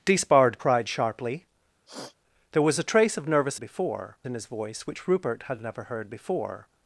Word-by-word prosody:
Despard 145 - +6
cried 120 -1 +2
sharply. 120 - -3 1.1
There 155 - +4
was 155 +1 +4
a 170 - 0
trace 220 +2 +4
of - - -6
nervous 145 -3 +2
before 185 - -6
in 125 -2 -6
his 110 - -8
voice 110 -2 -8
which 150 +5 -11
Rupert 180 -11 0
had 130 -4 -6
never 110 -1 -9
heard 110 -4 -8
before. - - -6
135 Hz, 165 wpm, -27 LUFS, 115-165 Hz, 1.1 s, Despard